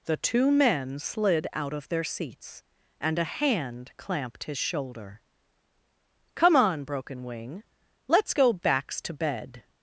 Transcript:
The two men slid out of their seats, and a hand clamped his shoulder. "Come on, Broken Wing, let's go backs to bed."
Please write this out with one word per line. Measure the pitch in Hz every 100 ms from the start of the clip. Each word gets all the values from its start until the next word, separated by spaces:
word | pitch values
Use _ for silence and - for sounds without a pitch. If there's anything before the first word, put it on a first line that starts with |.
The | - 156
two | - 233 269
men | 285 269 151 131 139
slid | - - 208 165 156
out | - 143
of | 147 -
their | 165
seats, | 156 - 147 123 - - _ _ _ _
and | 156 160
a |
hand | 165 - 294 202 131 120 123 -
clamped | - 165 123 -
his | - 143
shoulder. | - 165 131 117 101 104 _ _ _ _ _ _ _ _ _ _ _
"Come | - 349
on, | 311 208 156
Broken | 135 139 - 127
Wing, | 123 117 117 180 - _ _ _ -
let's | 339 -
go | - 254
backs | 185 170 131 - -
to | -
bed." | 151 160 117 135 123 _ _